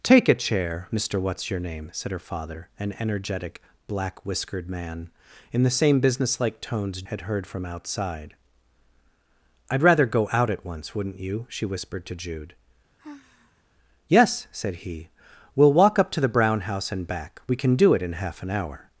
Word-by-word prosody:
"Take 255 0 +8
a - - +9
chair, 95 -7 -2
Mister 110 -2 -1
What's 95 +2 -4
your 95 - -2
name?" 80 -3 -8
said - - -6
her - - -5
father, 80 +1 -9
an 100 -1 -5
energetic, 100 -5 -4 0.3
black 95 -3 -5
whiskered 95 -2 -5
man, 85 -2 -8 0.4
in 120 +2 +2
the 130 - +4
same 140 +2 +5
businesslike 125 -3 +1
tones 100 -6 -5
Had 105 -4 -7
heard 100 0 -4
from 95 -1 -8
outside. 85 -2 -7 1.3
"I'd 135 +3 0
rather 165 -5 +8
go 110 -3 +1
out 120 +1 +3
at 105 - -4
once, 80 -4 -10
wouldn't 95 -3 -5
you?" 100 +6 -6
she 110 - -5
whispered 95 -2 -7
to 90 - -8
Jude. 85 -3 -10 1.6
"Yes," 245 0 +6
said 95 -6 -6
he. 80 -3 -10 0.5
"We'll 145 +1 +9
walk 200 +8 +7
up 195 - +4
to 160 - -2
the 135 - +4
Brown 110 -3 +3
House 100 0 -4
and 95 -4 -5
back, - - -8
we 125 - +1
can 130 0 +2
do 200 - +8
it 90 - +1
in 90 - -4
half 85 -1 -7
an 95 - -6
hour." 95 -9 -6
100 Hz, 175 wpm, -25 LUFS, 90-120 Hz, 1.6 s, a